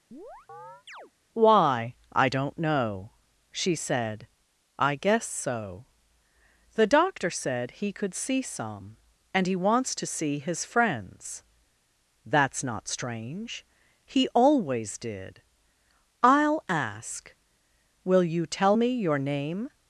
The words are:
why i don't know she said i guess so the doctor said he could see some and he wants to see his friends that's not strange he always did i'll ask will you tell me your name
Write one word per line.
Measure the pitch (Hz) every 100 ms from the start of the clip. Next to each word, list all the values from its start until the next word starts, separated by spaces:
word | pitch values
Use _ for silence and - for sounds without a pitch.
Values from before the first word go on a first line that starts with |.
| _ 254 453 831 762 571 494 494 - - 466 _ _
why | 226 220 214 151 123 117 - _
i | - 131
don't | 135 139 -
know | 160 147 113 98 101 _ _ _ _
she | - 196
said | 160 - 135 113 107 - _ _ _ _ -
i | 139
guess | 143 190 226 -
so | - - 120 101 92 127 _ _ _ _ _ _ _ _
the | - 214
doctor | 294 370 - 180
said | - 147 123 123 -
he | 208
could | - 202
see | - - 262
some | 254 - 113 104 98 110 _ _ _
and | 190 180
he | 190
wants | 190 240 262 -
to | 165
see | - 156 143
his | 139 165
friends | - 240 226 127 90 - - - _ _ _ _ _ _ _ _
that's | 117 147 135 -
not | 131 107 -
strange | - 127 113 113 175 233 - _ _ _ _ _
he | 269 262 240
always | 262 294 156 120 107 -
did | 117 98 95 - _ _ _ _ _ _ _ _
i'll | 247 285 302 302 -
ask | 165 117 101 - - - _ _ _ _ _ _ _
will | 185 185
you | 175 170 160
tell | - 196
me | 220 240
your | 254 180 143
name | 135 143 147 180 262 _